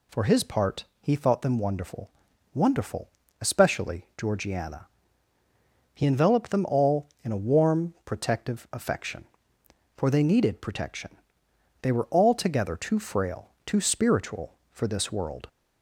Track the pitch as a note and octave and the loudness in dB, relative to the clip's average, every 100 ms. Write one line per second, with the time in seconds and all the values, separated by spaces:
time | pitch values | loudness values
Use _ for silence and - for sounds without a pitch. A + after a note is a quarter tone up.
0 | _ - G#2+ B3 - - F#2+ - - _ | _ -2 2 2 2 0 0 -2 -18 _
1 | - C#3+ C3 A#2 C3+ A#2+ G2+ F#2+ F2+ - | -2 0 2 2 0 0 -2 -4 -6 -12
2 | G2 _ _ _ _ B2+ A3 C4+ - - | -14 _ _ _ _ 0 2 2 -4 -10
3 | - _ _ _ - - F#3+ - E2+ F2 | -12 _ _ _ -4 4 4 4 -6 -8
4 | _ - A2 G#2+ G2+ F#2 D#2+ D2 - _ | _ -6 -4 -4 -4 -6 -6 -12 -18 _
5 | _ _ _ _ _ _ _ _ _ - | _ _ _ _ _ _ _ _ _ -2
6 | C#3+ C3 E3+ A#3+ A3+ G3+ F#3+ C#3 C#3 D3 | 0 4 4 4 0 -2 0 2 2 2
7 | - _ A#2+ G2+ G#2+ D3 D#3+ D#3+ E3+ - | -4 _ -6 -4 2 4 4 2 -2 -8
8 | - - - A2+ - A#2 - B2 - - | -10 -6 -2 -2 -4 -10 -10 -10 -6 -6
9 | - - - _ _ _ _ _ _ - | -8 -14 -18 _ _ _ _ _ _ -2
10 | C3+ C#3+ D3+ A3+ B2 E2+ - G2 D#2 - | 0 2 4 2 2 -2 -10 -8 -8 -10
11 | - - _ _ _ _ _ _ C3 A#2+ | -14 -18 _ _ _ _ _ _ -2 -2
12 | - E3+ A3 A#3+ F#3 C3 F#2 D#2+ - A2 | 2 4 4 2 0 0 -2 -6 -2 -4
13 | - G2+ F#2 E2+ - _ - G#3 - - | -2 -2 -2 -6 -14 _ -2 -2 0 0
14 | A#3 D3 - F#2+ E2 _ _ - A2+ G2+ | 2 2 0 -10 -12 _ _ -6 -4 -2
15 | - G#2+ D#2+ C2 - _ _ _ | -4 -4 -6 -8 -14 _ _ _